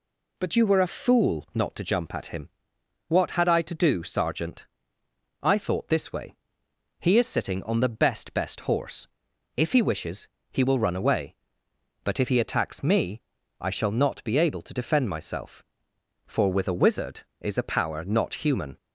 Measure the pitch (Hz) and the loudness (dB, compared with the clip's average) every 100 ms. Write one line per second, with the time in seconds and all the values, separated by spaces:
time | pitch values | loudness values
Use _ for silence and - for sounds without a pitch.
0 | _ _ _ _ 180 233 214 190 185 - | _ _ _ _ 0 2 4 4 4 0
1 | - 247 139 80 - 113 98 - 98 95 | 2 4 4 0 -4 -2 -2 -2 -2 -2
2 | 82 80 - 82 71 _ _ _ _ _ | -2 -8 -6 -8 -10 _ _ _ _ _
3 | _ 175 180 - 175 170 165 165 170 95 | _ 0 0 0 2 2 0 2 2 2
4 | 82 - 82 - 85 - - _ _ _ | -2 -2 -2 -2 -6 -8 -20 _ _ _
5 | _ _ _ _ 147 202 - 90 - 160 | _ _ _ _ 0 0 0 -2 0 -2
6 | - 76 - _ _ _ _ _ _ _ | 0 -6 -8 _ _ _ _ _ _ _
7 | 170 214 233 123 104 95 98 113 123 110 | 2 4 2 -2 -2 -6 -2 0 0 2
8 | 147 110 - 104 80 - - 95 - - | 0 0 -6 -4 -4 -6 -2 -2 -2 -10
9 | - _ _ _ _ - 160 254 160 101 | -12 _ _ _ _ -2 2 2 2 -2
10 | 85 92 - _ _ - 127 135 101 90 | -4 -6 -10 _ _ 0 2 2 2 0
11 | 117 104 73 _ _ _ _ _ _ _ | 0 -2 -4 _ _ _ _ _ _ _
12 | - 98 127 123 110 123 98 - 143 196 | -4 -2 2 2 2 -2 -2 -2 2 2
13 | 92 107 _ _ _ _ 92 - 107 110 | 0 -6 _ _ _ _ -4 0 0 2
14 | 139 - - 127 170 90 - - - 151 | 2 0 -2 0 0 -4 -6 -6 0 0
15 | 120 80 - 87 52 - _ _ _ _ | 0 -4 -4 -6 -8 -18 _ _ _ _
16 | _ _ _ - 98 95 92 92 190 - | _ _ _ 0 2 2 0 2 2 2
17 | 69 - - _ 104 104 - 120 82 78 | -6 -10 -20 _ -4 -2 -2 -2 -2 -4
18 | 87 110 90 - 151 120 71 65 _ | -2 0 0 -4 -2 -2 -4 -10 _